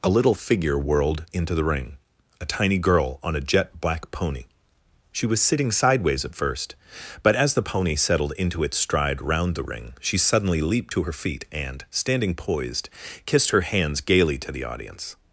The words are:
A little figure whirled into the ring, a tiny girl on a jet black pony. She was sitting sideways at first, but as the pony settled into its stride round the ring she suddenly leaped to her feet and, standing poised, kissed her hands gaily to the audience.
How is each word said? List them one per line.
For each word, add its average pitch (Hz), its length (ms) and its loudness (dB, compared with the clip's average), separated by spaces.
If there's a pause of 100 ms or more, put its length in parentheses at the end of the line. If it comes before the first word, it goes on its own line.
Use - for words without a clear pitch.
A 95 140 4
little 127 160 6
figure 80 460 0
whirled 76 520 0
into 87 220 -2
the 80 100 0
ring, 67 340 -4 (420)
a - 60 -10
tiny 98 340 0
girl 85 420 2
on 80 140 -4
a 71 60 -2
jet - 380 0
black 80 300 -4
pony. 71 360 -4 (680)
She - 160 -2
was 110 120 0
sitting 143 300 2
sideways 107 560 2
at - 80 -10
first, - 400 -6 (480)
but 107 140 6
as 139 180 2
the - 80 2
pony 92 340 0
settled 73 400 2
into 85 280 0
its 71 140 -2
stride 71 440 0
round 82 320 0
the 65 160 -4
ring 57 300 -10
she - 180 -2
suddenly 95 440 2
leaped 98 320 0
to 92 100 2
her 78 80 -2
feet 76 400 -6
and, 67 400 -8
standing 120 420 -2
poised, 69 560 -4 (360)
kissed - 260 4
her 92 160 4
hands 78 320 0
gaily 87 380 4
to 69 160 -10
the 67 100 -6
audience. 58 540 -12 (160)